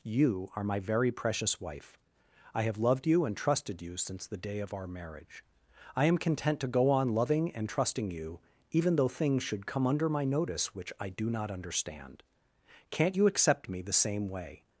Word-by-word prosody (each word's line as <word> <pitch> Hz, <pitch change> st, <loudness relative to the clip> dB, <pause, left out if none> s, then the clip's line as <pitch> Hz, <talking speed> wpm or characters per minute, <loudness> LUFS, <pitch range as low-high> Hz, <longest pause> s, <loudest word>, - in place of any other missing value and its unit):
You 110 Hz, -5 st, +1 dB
are 105 Hz, -, -4 dB
my 100 Hz, 0 st, -1 dB
very 110 Hz, +5 st, +1 dB
precious 110 Hz, -2 st, -1 dB
wife. -, -, -12 dB, 0.6 s
I 110 Hz, -, +1 dB
have 110 Hz, -1 st, -2 dB
loved 125 Hz, +3 st, +2 dB
you 165 Hz, +2 st, +5 dB
and 105 Hz, -9 st, -3 dB
trusted 105 Hz, -11 st, -1 dB
you 90 Hz, +1 st, -10 dB
since 95 Hz, +1 st, -4 dB
the 105 Hz, -, -9 dB
day 105 Hz, +2 st, -6 dB
of 100 Hz, 0 st, -7 dB
our 95 Hz, -2 st, -7 dB
marriage. 85 Hz, -4 st, -13 dB, 0.5 s
I 130 Hz, +3 st, +4 dB
am 170 Hz, +2 st, +5 dB
content 150 Hz, -3 st, 0 dB
to 135 Hz, -, -1 dB
go 125 Hz, +1 st, +4 dB
on 135 Hz, -4 st, +3 dB
loving 150 Hz, +9 st, +2 dB
and 110 Hz, -1 st, -5 dB
trusting 120 Hz, -4 st, -1 dB
you, 80 Hz, -1 st, -9 dB, 0.3 s
even 170 Hz, +2 st, +3 dB
though 135 Hz, -4 st, +3 dB
things 130 Hz, 0 st, 0 dB
should 100 Hz, -2 st, -5 dB
come 135 Hz, -1 st, 0 dB
under 150 Hz, +5 st, +2 dB
my 145 Hz, -2 st, 0 dB
notice 145 Hz, +5 st, 0 dB
which 90 Hz, -2 st, -9 dB
I 100 Hz, -, -6 dB
do 110 Hz, +4 st, -4 dB
not 110 Hz, -2 st, -3 dB
understand. 80 Hz, -7 st, -5 dB, 0.7 s
Can't 175 Hz, +4 st, +1 dB
you 205 Hz, +2 st, +6 dB
accept 160 Hz, -, +4 dB
me 90 Hz, -1 st, -6 dB
the 100 Hz, +2 st, -7 dB
same 105 Hz, 0 st, +4 dB
way?" 90 Hz, -6 st, -10 dB
110 Hz, 200 wpm, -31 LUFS, 95-140 Hz, 0.7 s, you